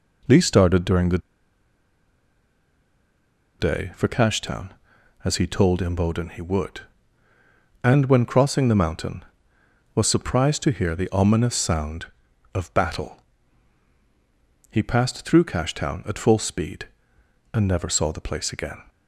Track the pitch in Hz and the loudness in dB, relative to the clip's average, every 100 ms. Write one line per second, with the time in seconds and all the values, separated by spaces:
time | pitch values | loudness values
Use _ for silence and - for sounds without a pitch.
0 | _ _ - 143 - - 92 92 90 92 | _ _ 4 6 6 4 6 4 2 2
1 | 87 87 _ _ _ _ _ _ _ _ | 2 0 _ _ _ _ _ _ _ _
2 | _ _ _ _ _ _ _ _ _ _ | _ _ _ _ _ _ _ _ _ _
3 | _ _ _ _ _ _ 82 80 90 - | _ _ _ _ _ _ -4 -4 -8 -4
4 | 104 - 110 - - 55 95 - _ _ | -4 0 0 0 -8 -10 -12 -20 _ _
5 | _ _ 95 - 87 - 95 90 90 87 | _ _ -6 -2 -4 2 2 2 -2 -2
6 | 85 85 85 - 87 95 - - - _ | -2 -4 -8 -12 -6 -4 -4 -12 -20 _
7 | _ _ _ _ _ _ _ _ 123 143 | _ _ _ _ _ _ _ _ 2 2
8 | 131 131 117 131 139 - 127 104 80 82 | 4 2 4 2 2 2 2 2 2 -2
9 | 90 87 - _ _ _ _ _ _ - | -10 -10 -18 _ _ _ _ _ _ -2
10 | 107 110 - 123 143 147 - 107 85 85 | 0 -2 0 0 0 0 -2 0 -4 -2
11 | 92 95 98 110 120 - - 82 76 82 | -2 2 4 4 0 -2 -2 -2 -4 -10
12 | - _ _ _ _ - - - 87 - | -14 _ _ _ _ -8 -2 -2 -2 -6
13 | 71 - _ _ _ _ _ _ _ _ | -12 -14 _ _ _ _ _ _ _ _
14 | _ _ _ _ _ _ _ 110 - 120 | _ _ _ _ _ _ _ -4 0 -2
15 | 127 - - 165 165 87 80 - 73 80 | -2 -6 2 2 2 -4 -6 -6 -8 -8
16 | - - - 110 - - 80 - - _ | -10 -2 2 2 0 -6 -8 -10 -18 _
17 | _ _ _ _ _ 113 98 90 - - | _ _ _ _ _ -2 0 0 -2 -2
18 | 78 76 - 76 - - 73 73 - _ | -2 -4 -8 -8 -8 -8 -12 -12 -20 _